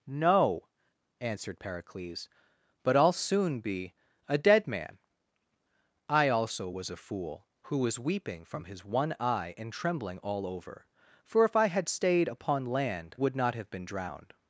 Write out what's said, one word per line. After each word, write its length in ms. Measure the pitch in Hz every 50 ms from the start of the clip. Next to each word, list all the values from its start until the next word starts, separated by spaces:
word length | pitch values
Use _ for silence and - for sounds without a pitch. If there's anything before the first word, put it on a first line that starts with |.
| _
"No," 600 | - 135 147 156 170 190 196 160 110 87 80 _ _ _ _ _ _ _ _ _ _ _ _
answered 400 | 127 117 107 95 - 107 87 _
Pericles, 680 | - 101 90 87 - - - 98 90 87 85 - - - _ _ _ _ _ _ _ _ _ _
"but 160 | _ 127 127
I'll 160 | 139 147 180 175
soon 480 | - - - 196 202 196 175 139 117
be 320 | 110 107 98 92 92 90 _ _ _ _ _ _ _
a 80 | - 143
dead 300 | 147 147 202 208 220 208
man." 320 | 151 113 87 78 - 104 _ _ _ _ _ _ _ _ _ _ _ _ _ _ _ _ _ _ _ _ _ _ -
"I 180 | 147 151 147
also 440 | 135 123 113 113 110 - - 101 92
was 200 | 90 92 90 -
a 60 | 90
fool," 520 | - - - 110 98 87 78 73 90 _ _ _ _
who 160 | _ - 147 139
was 220 | 127 117 113 120
weeping 440 | 117 147 190 202 _ - 90 82 82
from 200 | _ - 76 -
his 200 | 85 101 90 92
one 300 | 101 104 127 147 160 156 -
eye 340 | 120 123 120 101 85 87 -
and 160 | - 113 113
trembling 460 | - - - 170 175 147 110 92 90 92
all 300 | - 101 101 101 98 92
over, 400 | 92 90 - - - - _ _ _ _ _ _ _ _ _
"for 200 | _ - 220 226
if 100 | 214 -
I 120 | 220 214
had 220 | 196 160 196 170 -
stayed 380 | - - - 185 175 175 170
upon 380 | - - _ - - 143 135 131
land 520 | 120 123 135 143 123 98 85 82 82 -
would 200 | - 135 135 127
not 220 | 135 127 120 120
have 120 | 117 101 _
been 160 | - 92 90
drowned." 480 | 85 98 95 92 87 73 78 80 _ - _ _